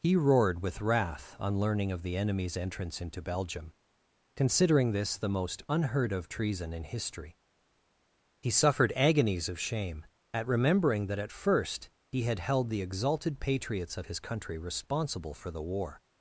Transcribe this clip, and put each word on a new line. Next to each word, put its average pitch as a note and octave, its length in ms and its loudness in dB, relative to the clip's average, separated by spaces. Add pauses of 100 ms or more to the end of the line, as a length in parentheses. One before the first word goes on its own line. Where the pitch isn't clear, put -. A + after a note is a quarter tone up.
He F3+ 140 4
roared B2 480 6
with - 180 -4
wrath G#2 580 0
on G2+ 200 0
learning G#2 320 2
of F2+ 100 -4
the F2+ 160 -2
enemy's F#2+ 400 0
entrance F2+ 440 -6
into F2 200 -8
Belgium, F2 520 -6 (600)
considering C#3 580 4
this G2+ 220 -2
the G#2 140 -2
most F#2 380 -2
unheard C3+ 460 0
of F#2 160 -4
treason F2+ 440 -2
in E2 120 -6
history. E2 500 -8 (1040)
He B2 80 -2
suffered C3+ 460 4
agonies B2+ 540 4
of F2+ 100 -8
shame F2+ 460 -4 (280)
at A2+ 140 -2
remembering B2+ 600 4
that G2 120 -2
at G#2 140 -6
first - 560 0 (240)
he B2+ 100 0
had A2+ 160 0
held C3 300 0
the G#2+ 120 -2
exalted B2+ 600 -2
patriots A2+ 560 -2
of - 100 -8
his - 160 -8
country F#2+ 380 -6
responsible F2+ 720 -4
for - 180 -8
the D#2 120 -6
war. F2 400 -4 (180)